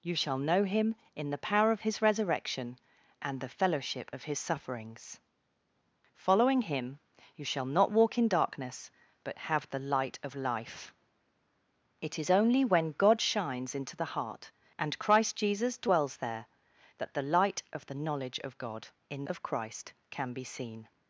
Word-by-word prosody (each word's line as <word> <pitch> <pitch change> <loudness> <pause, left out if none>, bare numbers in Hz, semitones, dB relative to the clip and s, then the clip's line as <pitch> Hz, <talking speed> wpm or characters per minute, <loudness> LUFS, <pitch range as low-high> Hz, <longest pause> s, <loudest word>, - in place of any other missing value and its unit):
You 175 0 -3
shall 135 -4 +1
know 170 +8 +3
Him 220 +3 +1 0.2
in 150 -1 -5
the 145 - -3
power 215 +3 +4
of 220 -2 -1
His 220 -1 -2
resurrection 180 - +1 0.4
and 140 -2 -4
the 130 0 -9
fellowship 150 -9 0
of - - -10
His 145 -2 -3
sufferings. 125 -8 -6 0.9
Following 240 +7 +4
Him, 140 - -4 0.4
you 145 - -11
shall 135 -1 -2
not 180 +10 +4
walk 225 +2 +5
in 235 -1 +5
darkness, 140 - -1 0.3
but - - -7
have 155 -2 -1
the 135 - -3
light 135 -1 -1
of 140 -1 -7
life. 125 -5 -5 1.1
It 155 +1 -6
is 155 +1 -3
only 230 +8 +6
when 165 - +3
God 220 +5 +6
shines 130 - 0
into 135 -2 -6
the - - -5
heart, - - -6 0.3
and 150 - -2
Christ 215 0 +5
Jesus 215 +4 0
dwells 155 -8 +2
there, 115 -1 -5 0.5
that - - -7
the 145 - -2
light 180 +7 +3
of 155 -2 -9
the 140 - -9
knowledge 140 -3 -4
of 135 -1 -10
God 110 -3 -8 0.2
in 140 -1 -6
of 170 +5 -6
Christ 110 0 -6 0.2
can 130 -3 -5
be 130 +1 -8
seen. 115 -3 -10
150 Hz, 165 wpm, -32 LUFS, 130-205 Hz, 1.1 s, only